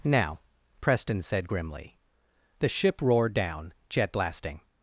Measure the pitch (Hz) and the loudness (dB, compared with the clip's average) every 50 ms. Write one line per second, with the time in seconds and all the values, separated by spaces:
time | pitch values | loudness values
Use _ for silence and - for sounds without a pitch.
0 | - 147 143 127 95 76 78 - _ _ _ _ _ _ _ _ - 151 131 113 | 2 4 4 4 2 0 -4 -10 _ _ _ _ _ _ _ _ 2 2 2 2
1 | - - 113 95 87 - - 98 90 90 101 90 85 80 76 73 - - _ _ | 2 -2 -2 -2 -2 -2 -2 -2 -2 -2 -4 -4 -4 -6 -8 -12 -14 -16 _ _
2 | _ _ _ _ _ _ _ _ _ _ _ _ - 135 - - - 196 185 - | _ _ _ _ _ _ _ _ _ _ _ _ -2 0 0 2 2 2 2 2
3 | 151 127 120 117 113 113 101 104 95 87 80 78 78 87 - _ _ _ - 127 | 2 4 4 4 4 2 0 -2 -2 -2 -6 -8 -12 -14 -16 _ _ _ 0 0
4 | 107 95 - 104 92 85 82 - - 82 73 71 _ _ _ _ | 0 0 0 -2 -2 -2 -4 -6 -8 -8 -10 -10 _ _ _ _